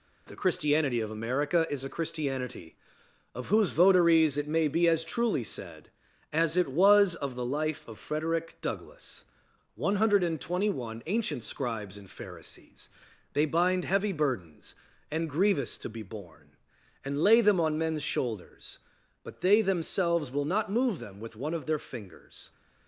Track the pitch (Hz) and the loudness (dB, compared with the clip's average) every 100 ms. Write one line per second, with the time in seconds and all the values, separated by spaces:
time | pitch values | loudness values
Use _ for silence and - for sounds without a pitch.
0 | _ _ - - 185 - 151 151 147 120 | _ _ -16 0 0 0 2 2 2 0
1 | 107 107 113 135 147 170 156 139 131 - | -2 -4 -2 -2 2 0 0 -2 -4 -4
2 | 160 - 143 135 127 101 82 _ _ _ | -4 -2 -2 -2 -6 -8 -14 _ _ _
3 | _ _ _ 120 120 220 180 120 190 185 | _ _ _ -10 2 2 4 4 6 6
4 | 170 165 156 139 147 165 151 151 170 165 | 6 4 4 0 0 0 0 2 2 2
5 | - - 233 156 110 - 92 80 - _ | 0 0 0 0 -2 -4 -4 -12 -18 _
6 | _ _ _ 156 165 180 156 135 196 208 | _ _ _ 0 2 2 2 4 6 6
7 | 202 - 139 123 123 147 156 151 - 107 | 4 0 -4 -4 -4 -2 -2 -4 -12 -12
8 | - 156 160 165 165 - 139 98 82 76 | -4 -2 0 -2 -4 -6 -4 -4 -8 -12
9 | - - - _ _ _ _ - 151 202 | -12 -12 -16 _ _ _ _ -2 0 2
10 | 220 196 175 160 - 180 208 151 113 113 | 4 4 2 -2 -4 0 0 0 -4 -6
11 | 151 220 214 135 - - 127 113 101 101 | -2 -2 -2 -2 -4 -2 -2 -2 -6 -10
12 | 98 - 101 87 - - - - - - | -12 -10 -10 -10 -12 -14 -16 -16 -18 -18
13 | - _ _ 143 156 160 180 185 147 196 | -20 _ _ -2 0 2 2 0 0 0
14 | 202 156 147 113 85 78 - - _ _ | 0 0 0 0 -8 -14 -14 -14 _ _
15 | _ 160 160 139 208 160 117 - 120 110 | _ -4 -2 2 2 2 -2 -4 -6 -8
16 | 95 107 87 73 73 _ _ _ _ _ | -8 -10 -10 -18 -20 _ _ _ _ _
17 | 139 143 180 233 208 185 160 156 160 156 | -6 0 6 6 6 4 2 0 0 0
18 | - 156 127 104 85 - - - _ _ | 0 0 -2 -4 -10 -14 -14 -14 _ _
19 | _ _ 117 - 185 220 190 180 151 - | _ _ -14 -2 4 4 4 2 0 0
20 | 170 170 135 135 143 196 202 214 262 165 | 2 2 2 -2 0 0 0 0 0 -2
21 | 110 98 113 110 147 165 139 151 - 123 | -8 -8 -10 -6 -4 -4 -2 -4 -4 -8
22 | 98 78 65 - - _ _ _ | -8 -14 -14 -14 -14 _ _ _